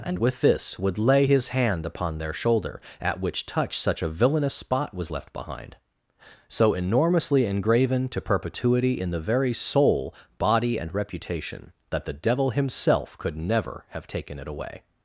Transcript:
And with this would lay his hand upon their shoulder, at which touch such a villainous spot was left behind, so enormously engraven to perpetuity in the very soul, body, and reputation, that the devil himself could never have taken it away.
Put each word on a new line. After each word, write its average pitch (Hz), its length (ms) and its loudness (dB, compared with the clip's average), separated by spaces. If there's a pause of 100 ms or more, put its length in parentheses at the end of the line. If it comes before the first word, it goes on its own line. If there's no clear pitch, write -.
And 87 160 -4
with 117 240 0
this - 380 2
would 98 180 0
lay 135 280 4
his 135 260 2
hand 104 360 0
upon 80 320 -4
their 78 160 -4
shoulder, - 460 0 (200)
at 92 200 -2
which 92 260 -4
touch - 320 -2
such - 240 0
a 87 60 -2
villainous 135 460 2
spot - 400 -2
was 85 180 -6
left 73 220 -8
behind, - 440 -10 (720)
so 107 260 2
enormously 131 720 2
engraven 117 640 2
to - 120 -4
perpetuity 123 800 0
in 90 100 -2
the 85 100 -2
very 120 340 0
soul, 104 600 2 (240)
body, 113 400 2
and 85 160 -6
reputation, - 760 -6 (180)
that 78 140 -2
the 76 100 -6
devil 127 360 0
himself 131 680 0
could 80 180 -4
never 92 540 -2
have 80 160 -10
taken 78 320 -8
it 69 100 -10
away. 71 340 -10 (220)